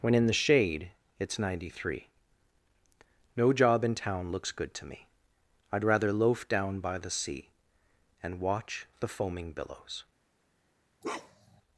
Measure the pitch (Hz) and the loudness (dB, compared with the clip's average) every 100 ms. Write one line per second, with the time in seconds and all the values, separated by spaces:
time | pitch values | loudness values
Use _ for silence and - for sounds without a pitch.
0 | 117 117 117 104 - 143 95 78 - _ | 4 4 4 2 4 6 4 -2 -10 _
1 | _ _ 95 - 98 90 87 - 90 65 | _ _ -6 -4 -4 -4 -8 -8 -6 -6
2 | - _ _ _ _ _ _ _ _ _ | -10 _ _ _ _ _ _ _ _ _
3 | _ _ _ - 120 131 123 117 117 110 | _ _ _ 2 4 6 6 6 2 0
4 | 104 92 90 92 - - 80 - 71 69 | -4 -4 -4 -6 -6 -8 -8 -8 -14 -16
5 | _ _ _ _ _ _ _ 101 107 107 | _ _ _ _ _ _ _ 0 2 4
6 | 107 107 113 117 - 104 98 98 90 92 | 2 4 4 2 0 -2 -2 -4 -4 -6
7 | 90 - - 69 - _ _ _ _ _ | -6 -6 -6 -8 -12 _ _ _ _ _
8 | _ _ 87 92 90 104 - - - _ | _ _ -10 -4 -2 -2 -4 -14 -14 _
9 | 113 - 98 87 85 73 - - - - | -6 -2 -4 -4 -8 -10 -10 -12 -14 -16
10 | - _ _ _ _ _ _ _ _ _ | -16 _ _ _ _ _ _ _ _ _
11 | - - - _ _ - _ | -10 -10 -14 _ _ -20 _